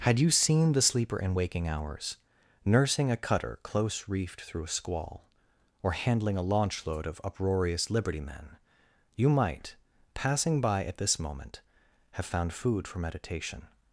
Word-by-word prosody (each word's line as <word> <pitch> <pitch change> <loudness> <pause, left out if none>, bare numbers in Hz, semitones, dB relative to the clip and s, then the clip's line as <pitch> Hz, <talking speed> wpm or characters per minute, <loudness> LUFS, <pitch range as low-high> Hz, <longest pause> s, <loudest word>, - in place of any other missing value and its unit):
Had 120 0 +4
you 165 +3 +5
seen 160 0 +7
the 135 -2 +3
sleeper 115 -4 +4
in 95 -1 -2
waking 90 -2 -2
hours, 75 -1 -6 0.5
nursing 135 +5 +4
a 115 - +1
cutter - - -2
close 105 0 -2
reefed 95 -3 -5
through - - -8
a - - -11
squall, - - -5 0.5
or - - +1
handling 110 -5 0
a - - -1
launch 100 0 0
load 80 -1 -4
of 80 +2 -7
uproarious 95 -2 0
liberty 95 -8 -1
men, 70 -2 -14 0.6
you 130 +6 +5
might, 135 -4 +1 0.4
passing 145 +3 +1
by 100 -5 +1
at 90 - -9
this 100 +1 +3
moment, 75 -4 -10 0.5
have - - -6
found 85 -1 -3
food 115 -5 -1
for - - -10
meditation. 85 -1 -7
100 Hz, 160 wpm, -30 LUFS, 85-120 Hz, 0.6 s, seen